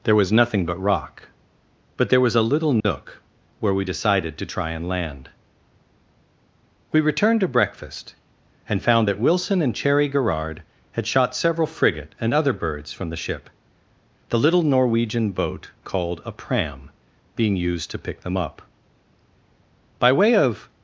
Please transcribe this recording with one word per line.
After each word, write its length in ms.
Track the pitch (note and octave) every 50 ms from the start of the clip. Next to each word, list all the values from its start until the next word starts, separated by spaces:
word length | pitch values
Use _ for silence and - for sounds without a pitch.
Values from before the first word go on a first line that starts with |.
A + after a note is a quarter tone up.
| _
"There 120 | A2+ G#2+
was 160 | G#2+ G2 F2+
nothing 340 | G#2 A#2 A#2+ - - G2+ F2
but 160 | D#2+ F2 F2+
rock, 480 | F#2+ G2+ G2 D#2+ D2+ - _ - - - _ _ _ _ _ _ _ _ _ _ _ _ _
but 140 | - B2 G#2
there 120 | B2 B2+
was 140 | B2+ A#2+ G2
a 60 | A#2
little 320 | A2+ A2+ C3+ D#3+ D#3+ D#3 C3
nook 480 | A2 - G#2 D2+ C#2 - - - - _ _ _ _ _ _ _ _
where 140 | A2+ G#2 F#2+
we 120 | G2 G2
decided 540 | F2+ F2+ - - A2 G2+ G2 F2 D#2+ D#2
to 80 | - G2
try 240 | E2 - - E2+ D#2+
and 180 | E2 D#2+ E2
land. 420 | F2+ F#2 F2+ E2+ D#2 C#2 C2+ C2+ - _ _ _ _ _ _ _ _ _ _ _ _ _ _ _ _ _ _ _ _ _ _ _ _ _ _ _ _ _ _ _ _ -
We 80 | D#3
returned 400 | D3+ D3+ D3 - G3+ A3 A3+ A3
to 60 | G3+
breakfast 680 | D#3 A#2 B2 G#2 - - - - - - - - - - _ _ _ _ _ _ _ _ _ _ -
and 140 | G#2 G2
found 260 | - B2 A#2 A#2 A2+
that 140 | G2+ G2 F2
Wilson 420 | A2 D3 F3 F3+ - - G3 F#3
and 120 | D#3+ B2+ G#2
Cherry 340 | - - C#3 C#3+ C#3+ D3 C#3+
Garrard 560 | C3+ C#3+ B2+ G#2 E2 D#2 D#2 D#2+ D#2 D2 - _ _ _ _ _
had 140 | _ A#2+ G#2
shot 280 | - - C3+ B2+ B2 -
several 320 | - - E3+ E3 E3 D#3+
Frigate 480 | - - - C3+ A2 E2 D2+ D2 - - _
and 160 | A#2+ A2+ C3+
other 180 | D3+ D3+ C#3
birds 400 | A2 F2+ F2 D#2+ D2 D2 D2+ -
from 180 | - - F#2+ E2
the 60 | E2
ship, 320 | D#2 - - E2 D2 - - _ _ _ _ _ _ _ _ _ _ _ _ _ _ _ _
the 80 | - A2+
little 240 | A#2+ D#3 E3+ F3+
Norwegian 680 | E3 D3+ C3+ C3 B2+ B2 A2+ A#2 A#2+ A2 A#2 A#2+ A2+ G#2
boat 400 | F2+ F#2 F2 D#2+ D2+ D#2 - - _ _ _
called 360 | - - F#2+ F2 E2+ F2 E2 -
a 80 | A#2+
Pram 580 | G#2+ - - - C3+ A2+ E2 D2 C#2 C2+ C2+ C2+ _ _ _ _ _ _ _ _ _
being 200 | - A2+ G#2+ G2
used 340 | F#2 F2 F2 F2 E2 - -
to 80 | - D#2
pick 240 | - - D#2+ -
them 140 | - F2+ F#2
up. 320 | F#2 E2+ C#2+ - - - _ _ _ _ _ _ _ _ _ _ _ _ _ _ _ _ _ _ _ _ _ _ _ _ _ _ _
By 100 | B2+ B2
way 240 | C3+ D3 G3+ A3+ A#3+
of 340 | G3+ D3+ B2 G#2+ - - _ _ _